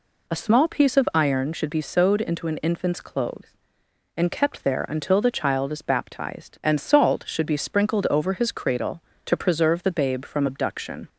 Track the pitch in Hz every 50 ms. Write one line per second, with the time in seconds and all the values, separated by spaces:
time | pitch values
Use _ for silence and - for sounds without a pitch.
0 | _ _ _ _ _ _ 170 - - - 214 254 302 339 - - 285 269 - 277
1 | 247 - - 160 151 143 135 131 131 147 160 - - 147 - 156 151 - - 175
2 | 180 190 202 202 - - 170 - - 160 156 143 - 165 175 - - 180 175 -
3 | - - _ 139 123 - - - - _ _ _ _ _ _ _ _ _ _ _
4 | _ _ _ - 170 175 - - 277 285 - - _ 139 127 - 73 - - 156
5 | - - 190 202 214 247 - - - 143 135 135 135 139 151 - - - 135 123
6 | - - - - 76 - - - - - - _ - 156 151 147 - - - 294
7 | 233 135 139 - - - - - 156 147 151 143 - - - 202 208 202 - 208
8 | 180 - - 151 151 185 190 - 240 226 - - - 139 123 120 117 101 156 170
9 | _ _ _ _ _ - 175 - - 185 165 151 165 156 165 175 _ 190 175 -
10 | 143 135 131 127 135 - - 147 143 135 135 - 135 101 - - - - 76 71
11 | - - _